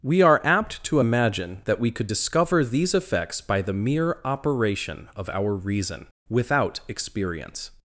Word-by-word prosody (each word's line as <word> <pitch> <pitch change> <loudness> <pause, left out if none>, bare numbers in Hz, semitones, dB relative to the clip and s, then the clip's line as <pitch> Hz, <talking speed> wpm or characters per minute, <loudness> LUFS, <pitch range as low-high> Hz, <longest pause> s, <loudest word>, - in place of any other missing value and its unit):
We 170 +8 +5
are 155 -3 +8
apt 180 +8 +2
to 155 - +2
imagine 110 -7 +1
that - - 0
we 120 -1 +1
could 115 -2 -5
discover 165 - +2
these 140 - 0
effects 190 -1 -1
by 100 0 -1
the 100 - -4
mere 145 - -1
operation 130 -6 -2
of - - -9
our 100 +2 -1
reason, 100 0 -4 0.2
without 125 +2 +1
experience. 90 -6 -6
120 Hz, 150 wpm, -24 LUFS, 100-155 Hz, 0.2 s, are